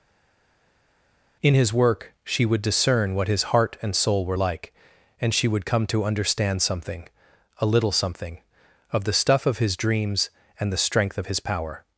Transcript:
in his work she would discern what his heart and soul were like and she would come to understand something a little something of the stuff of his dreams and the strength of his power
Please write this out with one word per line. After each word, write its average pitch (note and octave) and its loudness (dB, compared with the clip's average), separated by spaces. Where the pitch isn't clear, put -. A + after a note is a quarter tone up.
in C#3+ 6
his B2 4
work A#2 2
she - 0
would G#2+ 2
discern G#2+ 0
what F#2+ 0
his G#2 0
heart - 0
and G#2 -4
soul G2 0
were F#2 -2
like F#2 -2
and A#2 0
she - 0
would G#2+ -2
come A2+ 0
to G#2+ 0
understand G2+ -2
something F2 -6
a A2 0
little G#2+ 2
something F2+ -6
of G#2+ -2
the G#2 -2
stuff - 2
of A#2 0
his G#2 0
dreams G#2+ -2
and G#2 0
the F#2 -2
strength - 0
of G2 -6
his F#2+ -4
power D#2+ -6